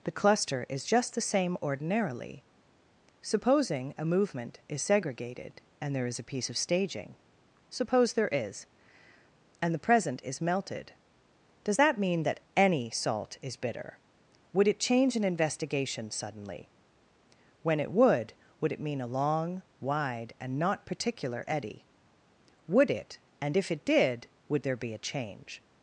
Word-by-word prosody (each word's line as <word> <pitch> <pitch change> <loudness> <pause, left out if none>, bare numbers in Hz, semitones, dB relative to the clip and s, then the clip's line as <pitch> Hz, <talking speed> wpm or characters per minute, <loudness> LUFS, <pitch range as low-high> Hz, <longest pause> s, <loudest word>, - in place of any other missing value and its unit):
The 170 - -4
cluster 205 -8 +3
is 135 -1 -5
just 240 +1 +2
the 235 - -2
same 185 -4 +1
ordinarily. 155 +11 -3 0.8
Supposing 220 - +2
a 155 - -4
movement 165 -9 -1
is 145 -3 -5
segregated 135 - -1 0.2
and 145 -2 -4
there 125 -2 -1
is 120 - -4
a 130 -3 -12
piece 130 -3 -3
of 120 - -4
staging, 175 +7 -1 0.5
suppose 250 -2 +3
there 220 -4 +2
is 110 -9 -3 1.0
and 170 -1 +1
the 155 +7 -8
present 175 - +4
is 130 +3 -7
melted 180 +3 -3 0.7
does 210 -2 0
that 290 -1 +6
mean 175 -5 +1
that 145 - -1 0.2
any 175 -11 +5
salt - - -2
is - - -7
bitter, - - -7 0.5
would 200 +3 +5
it 205 0 +2
change 250 +1 +4
an 215 - +1
investigation 150 - -1
suddenly, 105 -2 -8 0.9
when 160 -2 +2
it - - -3
would 200 - +5 0.3
would 155 - +1
it - - -6
mean 145 -3 -4
a 125 - -5
long 155 +8 -1 0.2
wide 130 -4 -3
and 130 +2 -5
not 185 +4 0
particular 175 - -4
eddy. 145 -9 -4 0.8
Would - - +6
it - - -4 0.2
and 145 +5 -1
if 195 -1 +2
it 165 -3 -4
did 130 - +3 0.2
would 150 0 0
there 130 -2 -1
be 115 -1 -7
a - - -11
change. - - -7
155 Hz, 150 wpm, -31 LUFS, 130-200 Hz, 1.0 s, that